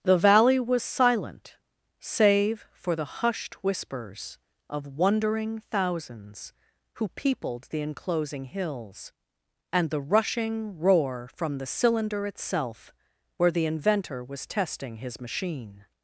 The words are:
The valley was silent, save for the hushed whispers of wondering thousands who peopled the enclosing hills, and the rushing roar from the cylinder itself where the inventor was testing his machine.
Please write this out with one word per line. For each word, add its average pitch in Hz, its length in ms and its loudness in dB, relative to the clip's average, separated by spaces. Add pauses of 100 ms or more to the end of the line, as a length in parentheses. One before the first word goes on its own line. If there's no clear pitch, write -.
The 185 140 6
valley 214 420 8
was 247 220 0
silent, 220 760 0 (420)
save 208 720 2
for - 220 -2
the 151 260 -6
hushed - 420 -2
whispers 120 760 -6 (320)
of 143 260 -8
wondering 214 640 0
thousands 165 960 -6 (400)
who 214 160 -4
peopled 131 600 -4
the 151 120 -2
enclosing 151 640 -4
hills, 131 680 -8 (640)
and 170 160 2
the 143 120 -2
rushing 214 760 -2
roar 139 560 2
from 147 220 -4
the 135 80 -6
cylinder 220 600 0
itself 151 680 -4 (420)
where 175 160 4
the 160 140 0
inventor 160 580 0
was 135 220 -10
testing 135 520 -4
his 120 220 -8
machine. 120 640 -6 (200)